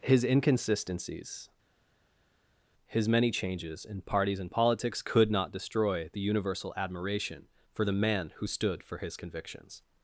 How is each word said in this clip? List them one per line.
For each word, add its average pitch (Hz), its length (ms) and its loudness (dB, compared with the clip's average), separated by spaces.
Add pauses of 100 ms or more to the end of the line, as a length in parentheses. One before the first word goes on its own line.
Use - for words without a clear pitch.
His 127 220 4
inconsistencies, 113 1300 0 (1400)
his 110 220 0
many 117 220 4
changes 82 560 -6
in 98 160 -8
parties 98 360 0
and 90 120 -6
politics, 117 500 2
could 110 300 6
not 95 200 0
destroy 95 640 -2
the 101 80 -6
universal 98 560 0
admiration 92 720 -4 (260)
for 110 120 0
the 101 80 2
man 101 440 0
who 104 120 -4
stood 92 340 -2
for - 140 -10
his 85 180 -8
convictions. - 680 -12 (200)